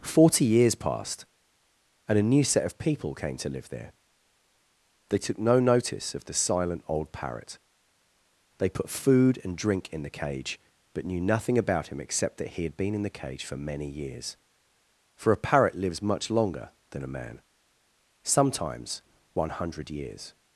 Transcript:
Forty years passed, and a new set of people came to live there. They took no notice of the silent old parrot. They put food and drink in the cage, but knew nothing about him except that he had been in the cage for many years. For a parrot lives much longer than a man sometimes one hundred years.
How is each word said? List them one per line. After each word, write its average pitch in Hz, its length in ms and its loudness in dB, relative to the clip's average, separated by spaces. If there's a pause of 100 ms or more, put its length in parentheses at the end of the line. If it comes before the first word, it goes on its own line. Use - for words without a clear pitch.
Forty 160 440 6
years 117 300 6
passed, - 500 -6 (800)
and 107 100 4
a 104 60 6
new 131 200 4
set - 220 2
of - 140 -6
people 139 340 -2
came 69 240 -6
to - 120 -6
live 65 200 -8
there. 58 240 -12 (1160)
They 101 100 2
took - 180 -4
no 117 220 4
notice 123 560 0
of - 100 -8
the - 80 -12
silent 90 540 0
old 78 240 -2
parrot. - 480 -10 (1000)
They 95 120 0
put - 200 -4
food 127 540 4
and 90 140 -6
drink 98 360 -2
in 78 80 -6
the 71 80 -8
cage, 69 500 -6 (340)
but - 120 -6
knew 90 160 -2
nothing 110 360 2
about 92 300 0
him 71 140 -8
except - 360 -4
that - 140 -8
he 85 120 -4
had 80 120 -4
been 101 200 -2
in 104 80 -2
the 101 120 -6
cage 67 300 -10
for - 120 -8
many 73 320 -6
years. 69 460 -10 (800)
For - 160 2
a 101 60 4
parrot 127 380 4
lives 87 260 -4
much 104 280 -2
longer 98 420 0 (180)
than 69 140 -8
a 65 120 -8
man 60 260 -10 (840)
sometimes 76 800 0 (320)
one 78 160 -2
hundred 80 400 -6
years. 65 460 -10 (200)